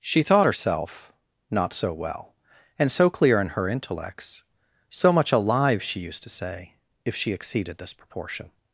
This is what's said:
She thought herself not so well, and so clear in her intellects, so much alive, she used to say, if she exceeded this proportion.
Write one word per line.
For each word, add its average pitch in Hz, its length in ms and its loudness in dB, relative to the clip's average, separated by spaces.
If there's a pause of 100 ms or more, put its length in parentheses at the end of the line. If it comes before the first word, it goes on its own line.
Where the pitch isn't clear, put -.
She - 200 2
thought 196 240 4
herself 82 640 -2 (400)
not 98 220 0
so 92 180 0
well, 80 420 -10 (460)
and 139 100 2
so 180 200 4
clear 123 320 4
in 90 80 -4
her 92 180 -4
intellects, - 760 -6 (440)
so - 240 4
much 160 220 4
alive, 117 500 2
she - 160 -6
used 85 240 -8
to - 60 -6
say, 90 460 -6 (280)
if - 100 -2
she 107 200 -2
exceeded 87 440 -4
this 90 140 -8
proportion. - 580 -12 (240)